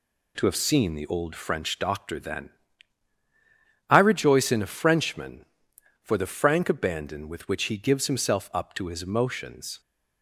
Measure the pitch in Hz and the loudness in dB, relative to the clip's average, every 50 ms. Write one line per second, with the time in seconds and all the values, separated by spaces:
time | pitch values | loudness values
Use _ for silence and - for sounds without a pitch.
0 | _ _ _ _ _ _ _ - - 101 - - - - 151 147 110 87 78 76 | _ _ _ _ _ _ _ 0 0 0 0 0 0 2 2 2 2 0 -2 -6
1 | 76 - 90 87 85 82 - - - - 87 78 73 - - _ - 90 101 - | -6 -4 -4 -4 -4 -6 -10 -12 -6 -4 -4 -4 -4 -6 -6 _ -2 -2 -2 -4
2 | _ - 82 76 - 78 76 73 69 - _ _ _ _ _ _ - _ _ _ | _ -10 -10 -8 -8 -8 -8 -8 -10 -14 _ _ _ _ _ _ -20 _ _ _
3 | _ _ _ _ _ _ _ _ _ _ _ _ _ _ _ _ _ - 131 165 | _ _ _ _ _ _ _ _ _ _ _ _ _ _ _ _ _ 6 6 6
4 | 196 214 208 - - 147 135 135 127 - 127 110 104 - - - - 160 160 160 | 8 6 4 4 4 6 6 6 4 2 0 0 0 -4 -6 0 2 4 4 4
5 | - - - - 69 65 64 - - _ _ _ _ _ _ - _ _ _ _ | 2 -4 -6 -8 -12 -12 -12 -16 -20 _ _ _ _ _ _ -20 _ _ _ _
6 | _ - 113 92 92 - - - - 143 151 175 175 - 175 131 - 92 85 78 | _ -2 0 0 0 -4 -2 2 4 4 4 4 2 0 0 0 0 -2 -2 -2
7 | 76 71 76 73 76 76 85 85 - - 98 - - - 113 98 - 135 139 135 | -6 -8 -10 -10 -10 -10 -10 -12 -4 -4 -4 -2 -2 -4 -4 -2 2 2 2 2
8 | - - 143 117 - - 107 95 - - - 87 85 _ - - 98 87 87 85 | 2 -2 -2 -2 0 0 0 -2 -2 -4 -4 -4 -4 _ -8 -8 -6 -6 -6 -6
9 | 90 92 101 117 123 127 - - - 62 57 - - - - - _ _ _ _ | -6 -2 0 0 0 0 -4 -8 -10 -12 -14 -14 -12 -14 -14 -14 _ _ _ _
10 | _ _ _ _ | _ _ _ _